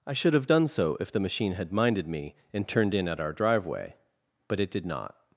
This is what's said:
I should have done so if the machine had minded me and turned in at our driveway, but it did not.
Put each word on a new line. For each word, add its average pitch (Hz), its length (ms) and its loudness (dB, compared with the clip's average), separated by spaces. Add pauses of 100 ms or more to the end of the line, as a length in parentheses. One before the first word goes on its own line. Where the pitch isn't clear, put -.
I 139 80 -6
should 160 200 2
have 135 140 2
done 160 240 4
so 82 320 0
if - 100 -6
the 110 80 0
machine 98 340 0
had 87 200 -6
minded 104 340 2
me 73 300 -8 (160)
and 101 140 -4
turned 104 280 2
in 90 140 0
at 80 100 -4
our 78 140 -4
driveway, 90 640 -2 (520)
but 101 140 -2
it 95 100 -2
did 87 160 -4
not. 65 320 -6 (200)